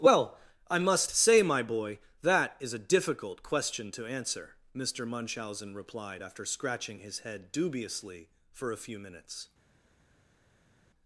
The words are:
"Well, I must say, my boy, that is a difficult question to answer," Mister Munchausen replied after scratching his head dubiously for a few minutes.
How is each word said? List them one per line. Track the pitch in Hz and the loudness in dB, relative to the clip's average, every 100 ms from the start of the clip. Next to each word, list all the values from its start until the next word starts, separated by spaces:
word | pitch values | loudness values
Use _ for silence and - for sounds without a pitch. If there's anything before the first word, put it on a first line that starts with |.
"Well, | 165 202 113 - - _ _ | 10 8 4 -6 -20 _ _
I | 175 | 2
must | 185 180 - | 4 4 2
say, | - 226 226 | 4 8 8
my | 185 135 | 6 2
boy, | 117 113 107 104 _ _ | 2 -2 -2 -8 _ _
that | 156 185 131 - | 4 4 2 -4
is | 127 | -8
a | 117 | -8
difficult | 101 180 165 139 101 90 | 2 2 4 -4 -6 -10
question | - 147 - - 104 | -2 -2 -2 -6 -10
to | 107 113 | -10 -8
answer," | 131 117 98 80 - _ | -6 -6 -8 -10 -20 _
Mister | 127 127 - | -6 -6 -6
Munchausen | 117 120 113 - 107 104 104 | -6 -6 -6 -8 -8 -10 -10
replied | 101 92 113 104 95 | -12 -12 -12 -10 -10
after | 95 - | -12 -10
scratching | 98 - 135 120 - 101 | -8 -6 -4 -4 -8 -12
his | 101 - | -12 -12
head | 117 101 92 | -10 -12 -8
dubiously | 139 175 131 101 - 104 87 80 _ _ | -2 -2 -2 -6 -8 -10 -14 -18 _ _
for | - 127 | -10 -8
a | 107 | -8
few | - 107 | -10 -12
minutes. | 101 85 - - - _ _ _ _ _ _ _ _ _ _ _ _ _ _ _ | -14 -18 -16 -16 -16 _ _ _ _ _ _ _ _ _ _ _ _ _ _ _